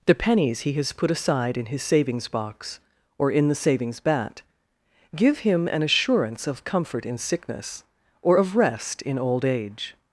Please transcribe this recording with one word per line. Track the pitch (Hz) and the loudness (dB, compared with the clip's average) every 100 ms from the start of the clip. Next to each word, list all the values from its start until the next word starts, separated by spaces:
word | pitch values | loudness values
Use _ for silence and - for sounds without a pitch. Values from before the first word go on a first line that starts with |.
The | - | 4
pennies | - 226 226 139 117 | 2 4 2 2 0
he | 147 | -4
has | 143 143 | -2 -4
put | - 170 | -2 -2
aside | 165 - 139 123 123 | 0 0 0 0 -4
in | 110 | -6
his | 135 | -6
savings | - 156 135 120 - | 2 2 2 -4 -4
box, | 113 107 - - - _ _ _ - | -6 -6 -10 -14 -16 _ _ _ -2
or | 139 | 2
in | 143 147 | 4 2
the | |
savings | 143 160 131 120 117 | 2 2 0 -2 -2
bat, | 156 147 107 - _ _ _ _ _ _ _ | 0 0 -2 -8 _ _ _ _ _ _ _
give | 156 247 294 | 2 2 4
him | 220 175 170 | 2 2 2
an | 160 | 0
assurance | 151 - - 240 113 117 156 | 2 2 2 2 2 -4 -6
of | 127 | -6
comfort | - 185 160 123 | -2 -2 0 -4
in | 113 120 | -4 -6
sickness, | - 170 - 117 - - _ _ _ _ | -2 -4 -4 -10 -10 -14 _ _ _ _
or | 175 | 4
of | 180 190 208 | 4 4 2
rest | 180 113 - - | 2 0 -10 -8
in | - 135 | -4 -2
old | 127 123 | 0 0
age. | 135 123 104 107 - - _ | 0 0 -4 -10 -14 -14 _